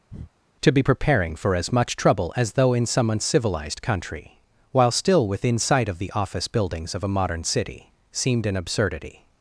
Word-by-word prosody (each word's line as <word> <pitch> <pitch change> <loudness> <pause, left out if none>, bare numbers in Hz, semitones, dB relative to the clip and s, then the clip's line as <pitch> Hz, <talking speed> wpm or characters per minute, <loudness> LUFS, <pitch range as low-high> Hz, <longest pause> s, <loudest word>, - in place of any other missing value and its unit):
To 155 - +6
be 140 -1 +4
preparing 130 - +1
for 95 +1 0
as 90 0 -2
much 120 -1 +1
trouble - - +2
as 120 -5 -1
though 130 0 +4
in 120 -1 +1
some 115 -1 +1
uncivilized 110 -1 -1
country, - - -6 0.3
while 125 -2 +5
still 165 - +3
within 115 +4 -1
sight 125 0 +2
of 95 -5 -6
the 95 - -7
office - - -3
buildings 85 0 -4
of - - -6
a - - -2
modern 90 -4 -2
city, - - -3 0.2
seemed 120 -4 0
an 100 -2 -2
absurdity. 95 0 -4
110 Hz, 180 wpm, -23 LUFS, 95-125 Hz, 0.3 s, To